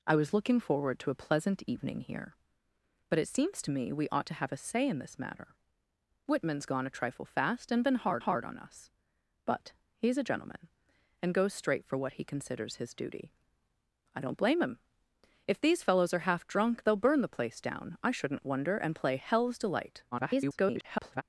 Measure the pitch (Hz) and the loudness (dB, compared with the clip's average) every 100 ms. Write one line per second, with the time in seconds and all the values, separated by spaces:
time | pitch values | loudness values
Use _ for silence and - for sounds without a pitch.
0 | - 156 147 208 - 247 - 143 139 - | 4 4 4 2 4 2 4 2 2 0
1 | - 131 - 156 196 190 - 120 - - | -2 -4 2 2 2 -2 -4 -4 -4 -6
2 | - - - _ _ _ _ _ _ _ | -8 -8 -10 _ _ _ _ _ _ _
3 | _ 160 147 - 330 - - 139 123 147 | _ 0 2 0 0 -2 -4 -2 -2 -2
4 | 147 143 - 160 135 170 - 226 277 147 | 0 0 -2 -4 -4 -4 -4 0 0 -2
5 | - - 127 - - _ _ _ _ _ | -6 -10 -10 -10 -16 _ _ _ _ _
6 | _ _ - 294 165 143 - 135 131 - | _ _ -2 0 0 -4 -2 -2 -2 -4
7 | 120 - - - 143 240 - 240 262 254 | -4 -4 -4 0 0 0 0 0 2 2
8 | 202 - - 185 - - - - - _ | 0 0 0 0 -2 -12 -14 -20 -20 _
9 | _ _ _ _ - - - _ _ _ | _ _ _ _ -4 -4 -6 _ _ _
10 | 226 254 247 127 - - 165 _ _ _ | 0 2 0 -4 -4 -16 -18 _ _ _
11 | _ _ 175 180 196 - - 139 - 135 | _ _ 0 2 2 0 0 -2 0 -2
12 | 131 - 143 143 - 123 107 - 120 - | -2 -6 -6 -6 -6 -6 -6 -6 -10 -6
13 | - - - _ _ _ _ _ _ _ | -8 -8 -14 _ _ _ _ _ _ _
14 | _ - 131 151 202 339 135 - _ _ | _ -8 -6 0 2 4 0 -2 _ _
15 | _ _ _ _ - - 302 339 - 185 | _ _ _ _ -2 2 4 4 4 4
16 | 175 175 185 175 - 202 226 226 - 214 | 4 2 2 0 0 2 2 2 2 4
17 | 247 302 190 - 117 - 127 - - 170 | 4 4 2 -2 -4 -4 -6 -6 -8 -4
18 | - 254 139 139 135 135 143 208 - 160 | -2 -2 -2 -4 -2 -2 0 0 -2 0
19 | 143 131 - 226 247 240 214 135 - - | 0 0 2 2 2 -2 -2 -2 -4 -16
20 | _ - - 262 143 - 196 - - - | _ -4 0 0 0 2 0 0 -4 -6
21 | - - | -4 -8